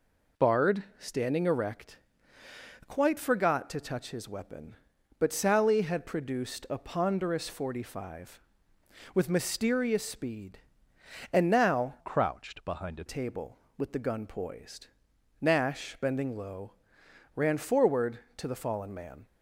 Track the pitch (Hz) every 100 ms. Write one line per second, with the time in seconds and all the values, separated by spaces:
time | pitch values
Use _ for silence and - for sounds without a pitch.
0 | _ _ _ _ 127 113 160 202 - -
1 | - 135 120 151 175 139 104 113 - -
2 | _ _ _ - - - - - - -
3 | 294 302 - 226 180 143 - 151 - 123
4 | - 123 104 98 - - 78 - _ _
5 | _ _ 160 - 196 214 220 214 160 175
6 | - 165 131 127 123 - - 135 - 175
7 | 185 190 180 165 - - 135 123 113 98
8 | 95 80 87 - _ _ _ _ _ -
9 | - 190 175 180 - - 226 254 240 214
10 | - - 131 107 95 - _ _ _ _
11 | - - - 185 170 226 220 127 127 -
12 | - 147 95 64 - - - 87 92 78
13 | 80 147 123 92 76 - _ - 139 135
14 | 123 110 107 - 87 - - - - _
15 | _ _ _ _ 151 160 131 143 - -
16 | 135 135 135 110 98 95 98 _ _ _
17 | - - _ - 151 151 - 262 233 135
18 | 120 117 _ - 139 123 123 107 98 92
19 | 87 71 107 _